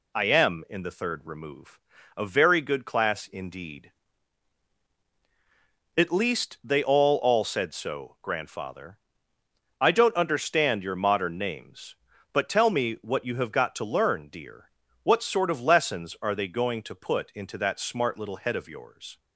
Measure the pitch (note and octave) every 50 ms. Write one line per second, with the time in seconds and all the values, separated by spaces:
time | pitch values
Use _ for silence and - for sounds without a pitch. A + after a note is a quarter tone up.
0 | _ _ _ A2 G#2 G2+ B2+ D#3+ D#3 A2+ F2 D#2+ D#2+ - - G2 F2 F2+ - -
1 | F#2+ F2 E2 D2+ D2 D#2+ D#2 D#2 D#2+ D#2 C#2 C2+ C#2 - - _ _ _ _ -
2 | - - _ - G#2+ G2 F2+ C3+ D3+ F3 F3 E3 C#3+ D3 C#3+ C3+ - - - A#2
3 | A2 G#2+ G#2 - - - - F#2+ F#2+ F2+ E2+ F#2 F2 D#2 D2 C#2 - - _ _
4 | _ _ _ _ _ _ _ _ _ _ _ _ _ _ _ _ _ _ _ _
5 | _ _ _ _ _ _ _ _ _ _ _ _ _ _ _ _ _ _ _ E3
6 | F3 E3+ E3 F#3+ A#3 A#3+ A#3+ - - - - _ - A#2 C#3 D3 - - C#3 C#3+
7 | C#3+ C#3+ D3 - - B2+ B2 A2+ G#2 - - A2 F#2+ E2 - - - E2+ D2+ C#2+
8 | C2+ B1+ _ _ - G2 F2+ D#2+ D2+ - - F2 C#2+ C2+ C2 C2 C#2 E2 G#2 _
9 | _ _ _ _ _ _ _ _ _ _ _ _ _ _ _ _ C3 D#3 F3 A3
10 | A#3+ A#3 A3+ F3 E3+ D3+ D#3 C#3 - - - D#3+ D3+ C#3 A#2 G2+ F#2 F#2+ F#2 F2+
11 | G2 G2+ G2+ G2+ F#2 E2+ E2+ F2+ G2+ F#2+ D#2+ C2 B1 C2+ D2 - - - - _
12 | _ _ _ _ _ _ _ C#3+ C3+ - - G3+ A#3 A3+ G3 C#3+ B2 A#2 A2+ -
13 | - A2 C3 C3 - B2 A#2+ B2+ C3 A2 - C3+ B2+ - _ - A#2+ G#2 B2 F#3
14 | A3 F#3+ A2+ E2 D2 D2 - F2 C#2+ A#1+ G#1 - - _ _ _ _ _ _ _
15 | _ F3 A3+ A3+ - - - G3 F#3 F3 E3 B2 A#2+ C#3 E3+ E3+ - - G#2+ F2
16 | E2+ E2 - - - G#2+ G2+ G2 G2+ F#2 E2+ A#2 B2 B2 A#2+ A2+ G#2 - G2 _
17 | - - D3+ G2 - - _ G#2 G2 F#2 - F#2+ G2+ G2 F#2 - - - - A#2+
18 | A#2+ A#2+ - - G#2+ G2 F#2+ - - B2 A2 F#2+ D#2+ D#2+ D#2 C2+ A#1+ A1+ _ _
19 | - - - _ _ _ _